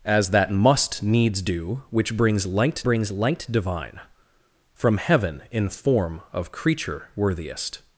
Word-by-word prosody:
As 105 -2 +2
that 105 -1 +4
must 130 +5 +4
needs 110 -2 +2
do 90 +7 -4
which 110 -1 -1
brings 110 -4 +3
light 110 - 0
brings 115 -4 +1
light 115 - -1
divine 90 - -3 0.7
From 110 - +2
heaven 80 -6 +1
in 105 -4 -1
form 100 -6 0
of 90 0 -6
creature 160 -1 -3
worthiest. 95 -6 -4
105 Hz, 135 wpm, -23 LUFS, 95-115 Hz, 0.7 s, that